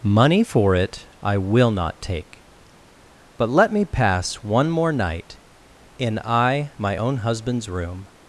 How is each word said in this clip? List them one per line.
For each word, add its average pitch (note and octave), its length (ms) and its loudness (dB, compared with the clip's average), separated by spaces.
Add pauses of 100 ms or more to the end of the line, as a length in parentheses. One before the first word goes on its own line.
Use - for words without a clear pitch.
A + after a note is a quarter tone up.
money B2+ 400 4
for G2+ 340 2
it F2+ 300 -2 (160)
I G2+ 160 0
will A2 340 4
not F2 300 -4
take, - 420 -10 (920)
but A2+ 120 0
let F#3 240 4
me G#3 120 2
pass F#2+ 500 0
one A#2 340 0
more E3 240 0
night F#2 420 -4 (640)
in A2 280 -2
I B2+ 520 0
my G2+ 220 -2
own B2+ 220 -4
husband's A2+ 500 -4
room F2+ 400 -8 (200)